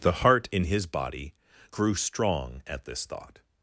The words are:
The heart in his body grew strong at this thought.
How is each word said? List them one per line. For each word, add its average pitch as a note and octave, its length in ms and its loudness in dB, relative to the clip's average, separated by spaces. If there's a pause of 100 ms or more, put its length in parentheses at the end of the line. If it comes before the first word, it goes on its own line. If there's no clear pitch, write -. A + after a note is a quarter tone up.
The F2 220 2
heart B2 280 6
in F#2 120 0
his F#2 240 0
body C2+ 480 -6 (360)
grew G#2 260 2
strong C2+ 680 -2
at C#2 180 -8
this - 200 -10
thought. - 360 -12 (220)